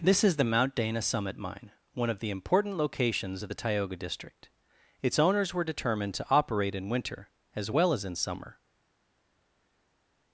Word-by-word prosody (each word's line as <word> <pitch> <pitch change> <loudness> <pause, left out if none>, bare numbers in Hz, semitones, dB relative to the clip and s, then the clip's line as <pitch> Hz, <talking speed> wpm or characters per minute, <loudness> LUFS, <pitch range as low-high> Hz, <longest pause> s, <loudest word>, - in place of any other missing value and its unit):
This 190 +4 +6
is 190 -7 +5
the 140 - +5
Mount 120 +3 +3
Dana 115 -2 0
Summit 100 -3 -1
Mine, - - -9 0.2
one 120 -1 -1
of 110 -4 -3
the 110 - -2
important 185 - +1
locations 120 - -1
of 105 - -8
the - - -7
Tioga 100 -5 -1
District. 90 0 -9 0.5
Its - - +1
owners 185 +3 +4
were 175 - +1
determined 110 - -2
to - - -4
operate 105 -9 +3
in 95 +1 -5
winter, 125 +2 -4 0.3
as 105 0 -4
well 170 +7 +4
as 105 - -2
in 90 -3 -6
summer. - - -4
115 Hz, 170 wpm, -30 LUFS, 100-150 Hz, 0.5 s, This